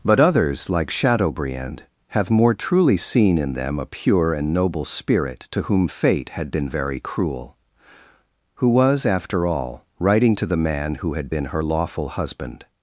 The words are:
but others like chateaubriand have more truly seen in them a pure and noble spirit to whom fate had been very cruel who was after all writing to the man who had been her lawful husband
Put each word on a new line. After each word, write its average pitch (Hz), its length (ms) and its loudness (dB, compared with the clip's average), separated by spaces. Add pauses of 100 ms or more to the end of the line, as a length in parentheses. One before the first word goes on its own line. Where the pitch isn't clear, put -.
but 107 160 4
others 127 500 2
like 85 200 0
chateaubriand 69 920 -2 (260)
have 101 220 -2
more 113 220 4
truly 151 440 2
seen 98 400 4
in 71 160 -2
them 67 260 -4
a 67 60 -4
pure 85 480 0
and 76 200 -2
noble 87 320 0
spirit 73 680 -4
to 98 120 -4
whom 95 240 2
fate 82 440 -2
had 78 200 -8
been 71 200 -2
very 69 300 -4
cruel 69 560 -6 (1000)
who 123 140 2
was 131 360 2
after 92 400 0
all 65 400 -4 (140)
writing 107 380 4
to 107 80 -2
the 82 120 0
man 76 380 0
who 80 180 -4
had 73 160 -6
been 73 200 -4
her 78 160 -4
lawful 80 500 -2
husband 67 560 -8 (160)